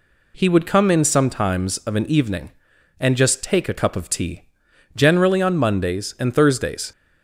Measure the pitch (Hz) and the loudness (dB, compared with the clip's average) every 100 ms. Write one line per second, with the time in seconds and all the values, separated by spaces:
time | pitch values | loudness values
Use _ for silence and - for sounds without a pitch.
0 | _ _ _ - 185 170 160 196 202 170 | _ _ _ -2 2 2 2 2 4 2
1 | 147 139 131 - 101 92 92 - - 107 | 2 2 0 0 -2 0 -2 -6 -4 -4
2 | 110 156 117 90 71 _ _ _ _ _ | 0 -2 -2 -6 -10 _ _ _ _ _
3 | 131 127 131 - - 185 - - 110 98 | -2 2 0 0 -2 -2 -2 -4 -4 -4
4 | 85 - 87 82 _ _ _ _ _ - | -8 -6 -6 -8 _ _ _ _ _ 2
5 | 143 180 185 190 185 175 117 101 90 92 | 2 4 2 2 0 0 0 0 -2 -4
6 | - - 127 135 147 127 78 - - _ | -8 -6 -2 4 4 2 -6 -8 -14 _
7 | _ _ | _ _